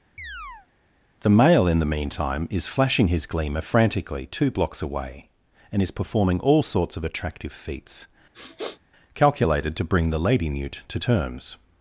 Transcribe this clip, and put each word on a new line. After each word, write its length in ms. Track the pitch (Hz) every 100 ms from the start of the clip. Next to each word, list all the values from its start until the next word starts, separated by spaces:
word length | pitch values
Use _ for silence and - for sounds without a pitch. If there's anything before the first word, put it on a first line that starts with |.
| _ 1077 932 1017 1077 880 _ _ _ _ _ _
The 80 | 107
male, 380 | 104 143 160 90
in 140 | 82
the 120 | 78
meantime, 540 | 76 73 - 71 71 82
is 200 | 92 -
flashing 400 | - 131 - 98
his 180 | 85 -
gleamer 340 | 82 76 76
frantically 640 | - 117 113 98 - 69 67
two 260 | - 139
blocks 280 | - 82 -
away 440 | 76 71 65 67 - _ _ _ _
and 100 | 98
is 80 | 92
performing 480 | - 95 113 95 90
all 240 | 131 156
sorts 340 | - 95 85 -
of 60 |
attractive 480 | 78 - 80 - 71
feats, 560 | - - 67 - - - _ _ - - - - - _ _ _ -
calculated 600 | 147 - 82 73 78 80
to 80 |
bring 260 | 85 92 82
the 100 | 78
lady 280 | 82 127 80
newt 360 | 69 69 - -
to 120 | 87
terms. 600 | - 113 65 62 - - _ _